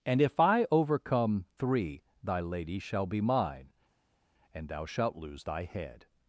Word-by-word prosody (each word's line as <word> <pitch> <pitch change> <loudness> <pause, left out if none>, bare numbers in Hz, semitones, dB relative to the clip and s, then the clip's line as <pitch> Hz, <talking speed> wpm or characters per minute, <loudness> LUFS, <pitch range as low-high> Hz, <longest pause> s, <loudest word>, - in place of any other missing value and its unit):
And 125 +1 +2
if 145 +1 +3
I 205 +8 +7
overcome 130 - +2
three 115 - -1 0.2
thy 90 -2 -1
lady 85 +1 -5
shall 95 0 -3
be 105 +3 -3
mine, 85 - 0 0.8
and 80 -1 -10
thou 75 -1 -7
shalt 115 +8 -2
lose 75 -4 -12
thy 80 +2 -6
head." 90 - -10
95 Hz, 155 wpm, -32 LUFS, 80-130 Hz, 0.8 s, I